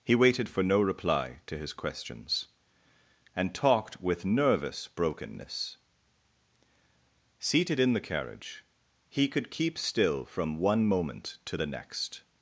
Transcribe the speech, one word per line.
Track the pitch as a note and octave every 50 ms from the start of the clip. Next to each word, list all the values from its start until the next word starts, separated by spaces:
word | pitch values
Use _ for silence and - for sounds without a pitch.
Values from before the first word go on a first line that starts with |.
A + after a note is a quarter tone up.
| _
He | - A#2+
waited | A#2 B2+ B2+ B2 - A#2 -
for | - G2 F#2
no | F#2 G2 G#2
reply | G#2 F#2+ F2+ - - F2 D#2 C#2 C2 B1+ B1 C#2 _
to | - D#2+
his | D2+ D#2 C#2+ -
questions, | - - D#2 C#2+ - - - A#1+ A#1 - - - - - _ _ _ _ _ _ _ _ _ _ _ _ _ _ _ _ _ _
and | G2 F#2 F2+ -
talked | - - C#3 B2 A2 - - - -
with | F2+ F2+ F2 F2 -
nervous | F#2+ G#2+ C3 D3 C#3 A2 D#2+ C#2 C2+ C2+ - -
brokenness. | - _ - E2+ D#2+ D2 - - A1 G#1+ - - - - - - - - _ _ _ _ _ _ _ _ _ _ _ _ _ _ _ _ _ _ _ _ _ _ _ _ _ _ _ _ _ _ _ _ _
Seated | - - - D#3 F3 E3+ D#3 B2+
in | C3 B2+ A#2+
the | G2+
carriage, | - - E2+ D2+ C2 A#1+ G#1+ - - - - - _ _ _ _ _ _ _ _ _
he | _ - C#3 C#3
could | C#3 - D3+ C3 -
keep | - - D#3+ E3 E3
still | - - - - A#2 G2+ E2+ D2 C2+ B1
from | - - - E2+ D#2 D#2 D#2
one | F2 G2 G#2+ A2+ A2
moment | G#2 G2 F#2 E2+ C#2+ B1 G#1+ - - - _ _
to | - -
the | D#2+ D#2+
next. | D2 C2+ B1 - _ - - - - - - _ _ _ _